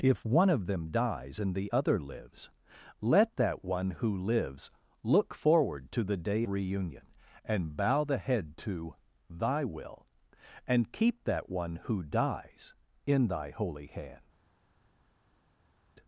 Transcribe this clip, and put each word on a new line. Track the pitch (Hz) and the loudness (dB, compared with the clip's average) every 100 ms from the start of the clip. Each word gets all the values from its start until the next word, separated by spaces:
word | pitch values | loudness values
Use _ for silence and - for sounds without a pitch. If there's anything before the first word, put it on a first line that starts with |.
If | 131 127 | 4 2
one | 113 135 196 | 4 4 6
of | 139 | 2
them | 90 92 80 | 0 -2 0
dies | 113 120 73 65 - | 0 0 -2 -8 -4
and | 98 | -2
the | 92 101 | -2 0
other | 123 160 104 | 0 2 0
lives, | 69 64 57 - - _ _ - - - | -2 -10 -12 -18 -20 _ _ -20 -20 -6
let | 110 170 226 | 2 4 2
that | - 104 78 | 2 0 0
one | 90 92 95 | -2 -2 -2
who | 85 113 98 | -2 -2 0
lives | 95 117 71 67 - _ _ _ | 0 0 0 -8 -18 _ _ _
look | 107 165 - | 2 2 2
forward | - 156 165 113 73 65 | 0 4 4 2 -4 -4
to | - | -2
the | 98 95 | 0 -2
day | 85 107 113 | 0 0 0
reunion | 98 95 98 87 65 - - - - | 0 0 -2 -4 -6 -18 -20 -20 -16
and | - 107 80 76 | -2 0 0 0
bow | 101 143 147 | 0 2 0
the | 123 | -2
head | - 120 78 78 | 0 -2 -2 -8
to | 113 87 82 - _ _ _ | -4 -4 -6 -10 _ _ _
Thy | 85 113 147 127 | -4 -2 0 -2
Will, | 78 - - _ _ _ - - - - | -6 -10 -14 _ _ _ -20 -20 -16 0
and | 123 113 | 2 2
keep | - 233 - - | 2 2 2 -2
that | 85 - | -2 -2
one | 90 85 85 | -2 -2 -4
who | - 104 | -2 -2
dies | 76 110 139 98 - - - _ _ _ - | 0 0 0 -2 -10 -20 -20 _ _ _ 0
in | 139 113 | 4 4
Thy | 85 73 | 2 -4
holy | - 98 73 73 | -2 -2 -2 -8
Hand. | - 71 62 _ _ _ _ _ _ _ _ _ _ _ _ _ _ _ _ _ - | -10 -10 -14 _ _ _ _ _ _ _ _ _ _ _ _ _ _ _ _ _ -20